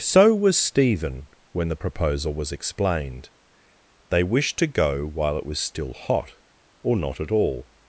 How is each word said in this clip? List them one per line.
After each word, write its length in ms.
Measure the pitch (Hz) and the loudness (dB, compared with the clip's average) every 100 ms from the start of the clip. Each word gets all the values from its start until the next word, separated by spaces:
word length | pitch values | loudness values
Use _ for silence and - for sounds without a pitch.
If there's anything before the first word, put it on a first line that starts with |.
So 320 | - 185 214 | 6 6 6
was 240 | 214 202 175 | 6 2 2
Stephen, 680 | - - 131 95 78 64 67 _ _ | 0 2 2 2 -2 -8 -14 _ _
when 160 | 85 85 | -4 -2
the 80 | |
proposal 580 | 80 95 - 80 73 78 | -2 -6 -2 0 0 -2
was 180 | 76 73 | -4 -6
explained. 800 | 85 - - 98 82 69 64 - _ _ _ _ _ _ _ _ | -6 -8 -2 0 0 -4 -10 -16 _ _ _ _ _ _ _ _
They 140 | 90 | 0
wished 360 | 90 123 147 - | 2 0 0 -2
to 60 | 156 | -2
go 400 | - 76 69 76 | 2 0 0 -4
while 300 | 76 76 76 | -2 -2 -2
it 100 | 73 | -4
was 140 | 76 | -6
still 320 | - - 69 | -6 -6 -8
hot, 440 | - - 117 - - _ _ _ _ | -10 -2 -2 -2 -20 _ _ _ _
or 140 | - 113 | -2 -2
not 240 | 73 - | -2 -6
at 100 | 76 | -2
all. 380 | 110 87 65 - _ | 0 0 -2 -12 _